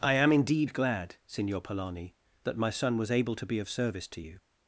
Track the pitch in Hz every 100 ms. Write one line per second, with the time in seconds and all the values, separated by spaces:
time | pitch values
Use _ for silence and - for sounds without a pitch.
0 | 143 135 147 151 131 156 147 - 131 104
1 | 87 - _ - 101 98 - 98 92 87
2 | 87 _ _ _ - 120 113 - 131 113
3 | 107 120 120 110 98 110 101 - 120 92
4 | - - 80 85 _ _